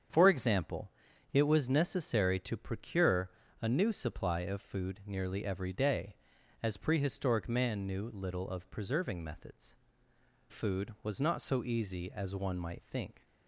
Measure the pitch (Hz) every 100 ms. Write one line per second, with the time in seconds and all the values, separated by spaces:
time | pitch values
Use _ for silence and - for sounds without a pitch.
0 | _ 160 185 156 120 98 82 85 98 _
1 | - - _ 139 147 156 123 139 175 180
2 | - 110 92 92 - 113 - 113 - 170
3 | 160 92 92 - - _ 113 131 220 208
4 | 131 - 92 85 90 98 - 98 92 95
5 | 101 98 92 98 101 92 92 92 139 101
6 | 92 - _ _ _ - 113 - - 160
7 | 139 - 135 113 - 120 123 104 98 95
8 | 110 107 95 90 95 92 - - 101 147
9 | 160 87 80 76 - - - - _ _
10 | _ _ _ _ _ - 107 95 104 107
11 | 107 101 147 170 - 127 120 117 98 92
12 | 87 107 95 95 95 90 85 87 - 135
13 | 101 - _ _